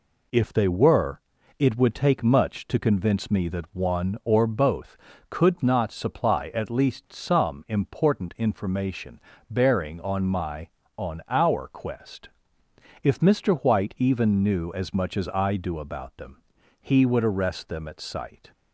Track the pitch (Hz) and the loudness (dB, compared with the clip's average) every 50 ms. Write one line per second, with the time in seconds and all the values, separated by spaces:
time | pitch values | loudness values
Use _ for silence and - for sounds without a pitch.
0 | _ _ _ _ _ _ - 120 110 - - 113 104 95 87 92 120 160 156 110 | _ _ _ _ _ _ 0 0 0 2 2 2 2 2 4 4 6 6 6 4
1 | 78 69 71 _ _ _ _ _ _ _ _ _ 143 131 110 117 123 120 - - | 2 -2 -6 _ _ _ _ _ _ _ _ _ 0 0 4 4 2 2 2 2
2 | 139 143 135 - 117 113 131 131 92 73 - - - - - 120 - 117 104 95 | 2 2 2 2 2 4 4 4 2 0 -4 -12 -8 -4 -4 0 2 2 2 2
3 | 87 107 101 98 - - 104 95 87 85 85 87 82 _ - 90 92 90 90 87 | 2 0 0 0 0 0 0 0 0 -2 -4 -6 -8 _ -6 -2 -2 0 0 0
4 | 90 95 101 - _ 117 110 110 117 113 110 110 139 135 95 65 - - - _ | -2 -2 -4 -4 _ 2 2 4 4 2 0 0 0 0 0 -2 -8 -16 -20 _
5 | - - - - _ _ - - 170 185 180 - - 123 127 123 113 104 - - | -20 -20 -20 -20 _ _ -2 2 2 2 2 2 0 2 2 2 0 -2 -6 -8
6 | - 110 - - - 113 98 71 69 - - 113 110 98 117 127 139 131 - - | -8 -8 -6 -2 0 0 0 0 -2 -4 -6 -6 -4 -2 0 0 0 0 0 -4
7 | _ _ - - - - 175 170 113 82 69 71 - - 110 104 95 _ - - | _ _ -16 -14 -4 0 0 0 0 0 -4 -10 -8 -2 -2 -2 -2 _ -4 0
8 | 156 151 139 _ 92 85 - - 117 110 101 - 107 95 92 98 95 95 90 - | 0 0 0 _ -6 -10 -6 -4 -4 -4 -2 -4 -6 -4 -4 -2 -4 -4 -6 -8
9 | - 67 60 - _ - - _ _ _ 107 120 123 135 123 98 78 73 82 82 | -14 -16 -18 -20 _ -20 -20 _ _ _ -2 0 2 2 2 0 -2 -6 -10 -8
10 | - 98 98 95 95 95 95 90 82 76 76 76 80 _ _ _ _ _ _ - | -6 -4 -2 0 0 0 0 -2 -4 -6 -8 -10 -12 _ _ _ _ _ _ -8
11 | 104 85 80 82 - - 123 139 170 170 120 67 65 - - - - 87 71 - | -8 -8 -8 -10 -8 -4 0 0 2 2 0 -2 -6 -12 -16 -10 -10 -10 -10 -10
12 | - - - - - - _ _ _ _ _ _ _ _ _ _ _ - - - | -16 -20 -20 -20 -20 -20 _ _ _ _ _ _ _ _ _ _ _ -20 -20 -2
13 | - 147 131 - 160 190 208 - - 220 180 - - 135 113 101 95 - - _ | 0 0 2 4 4 4 4 4 2 0 0 2 2 2 2 2 0 -2 -2 _
14 | 127 131 131 113 120 107 101 98 98 104 101 87 82 85 85 92 95 92 - 95 | 0 0 2 2 2 2 4 2 2 2 0 0 -2 -4 -6 -6 -6 -4 -2 -4
15 | 92 90 - 104 87 - - 95 98 101 104 95 87 92 85 78 76 73 76 69 | -4 -2 -2 -4 -4 -2 -2 -2 -2 0 -2 -2 -4 -6 -6 -6 -8 -8 -10 -10
16 | 65 65 _ - - 67 67 _ _ _ _ _ _ _ _ _ _ - 135 135 | -10 -12 _ -16 -18 -18 -18 _ _ _ _ _ _ _ _ _ _ 2 4 4
17 | 131 123 120 120 113 113 98 95 92 92 - - - _ 87 80 78 78 76 - | 4 4 2 2 2 0 0 0 -2 -2 -2 -6 -10 _ -10 -8 -8 -10 -12 -12
18 | - - - 80 62 - - _ _ - _ _ _ _ | -14 -10 -8 -10 -10 -10 -16 _ _ -20 _ _ _ _